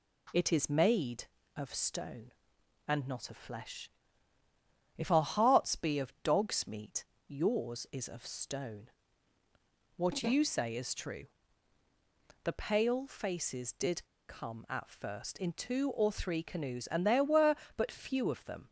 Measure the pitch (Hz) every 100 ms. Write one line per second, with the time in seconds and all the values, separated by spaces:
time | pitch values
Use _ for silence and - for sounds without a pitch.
0 | _ _ - 175 - 156 - 147 185 233
1 | 127 117 - _ _ - 139 - - -
2 | 165 131 120 _ _ _ _ _ - 147
3 | 131 127 - - - 117 - - - _
4 | _ _ _ _ _ _ _ _ _ -
5 | 147 165 151 - 233 285 - - 160 143
6 | 135 _ - 160 214 - - 107 107 -
7 | - _ _ 139 180 240 120 120 - 135
8 | - 110 - - - 139 131 107 117 _
9 | _ _ _ _ _ _ _ _ _ -
10 | 175 - - 269 302 - 117 117 131 -
11 | 147 87 71 _ _ _ _ _ _ _
12 | _ _ _ - - - - 214 233 254
13 | 269 - 202 175 - 127 123 - 165 170
14 | - _ - - 127 113 110 127 - -
15 | 113 104 - - 180 - - 254 277 -
16 | 208 - - 165 165 170 139 123 - 170
17 | 190 254 277 311 302 294 - - - -
18 | - 262 208 123 - 87 -